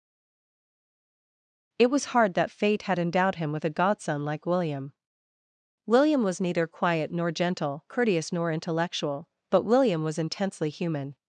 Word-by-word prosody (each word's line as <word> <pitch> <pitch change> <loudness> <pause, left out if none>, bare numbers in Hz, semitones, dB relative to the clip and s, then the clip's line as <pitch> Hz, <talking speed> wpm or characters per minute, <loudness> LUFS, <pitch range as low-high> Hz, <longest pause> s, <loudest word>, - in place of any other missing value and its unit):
It 240 +2 +6
was 285 -2 +1
hard 225 -7 +3
that 170 -2 +1
fate 210 0 0
had 185 -3 0
endowed 185 +2 +1
him 160 -3 -4
with 155 +2 -6
a 165 - +1
godson 165 -3 0
like 150 +2 -6
William. 155 -6 -2 0.9
William 270 +4 +5
was 190 -3 -1
neither 175 -2 0
quiet 165 -2 -1
nor 170 0 -2
gentle, 160 -3 -3
courteous 195 - 0
nor 170 -1 -1
intellectual 165 -2 -3 0.2
but 190 -3 +4
William 220 -8 +3
was 155 +1 -4
intensely 165 0 -3
human. 145 -3 -5
170 Hz, 145 wpm, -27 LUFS, 155-195 Hz, 0.9 s, It